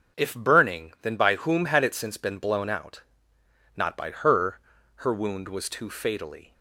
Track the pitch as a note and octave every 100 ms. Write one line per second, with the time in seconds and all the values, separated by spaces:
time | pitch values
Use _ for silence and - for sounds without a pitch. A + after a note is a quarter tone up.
0 | _ - C#3+ B2 A2+ D#3+ B2 E2+ E2 -
1 | A2+ A2 G2+ G2 D#3 E3 E3+ D3+ C3 -
2 | A2 - G#2 G2 G#2 G#2 G2+ G2 C#2+ -
3 | _ _ _ _ _ _ _ - E2+ -
4 | D#2+ - D#3 G#2+ F#2 - _ _ _ _
5 | C3 G#2+ G#2 G2 F#2+ F#2+ - - G#2+ -
6 | A#2+ G#2 D#2 D2+ - _